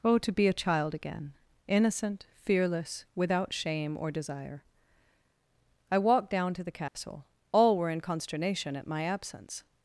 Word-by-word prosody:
Oh, 230 Hz, +1 st, +6 dB
to 230 Hz, -1 st, -1 dB
be 205 Hz, 0 st, +4 dB
a 190 Hz, -, +4 dB
child 155 Hz, -4 st, 0 dB
again, 150 Hz, -2 st, -9 dB, 0.3 s
innocent, 205 Hz, 0 st, +2 dB, 0.2 s
fearless, 180 Hz, -6 st, 0 dB
without 180 Hz, +1 st, 0 dB
shame 155 Hz, -1 st, -2 dB
or 155 Hz, +1 st, -4 dB
desire! 145 Hz, -2 st, -8 dB, 1.3 s
I 190 Hz, -, +5 dB
walked 220 Hz, -1 st, +4 dB
down 180 Hz, -2 st, 0 dB
to 180 Hz, -, -7 dB
the 175 Hz, -, -8 dB
castle. 145 Hz, -2 st, -9 dB, 0.3 s
All 220 Hz, 0 st, +7 dB
were 170 Hz, -1 st, 0 dB
in 160 Hz, 0 st, -4 dB
consternation 165 Hz, -2 st, -3 dB
at 140 Hz, -, -10 dB
my 155 Hz, 0 st, -3 dB
absence. 190 Hz, +4 st, -6 dB
180 Hz, 150 wpm, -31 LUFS, 155-195 Hz, 1.3 s, All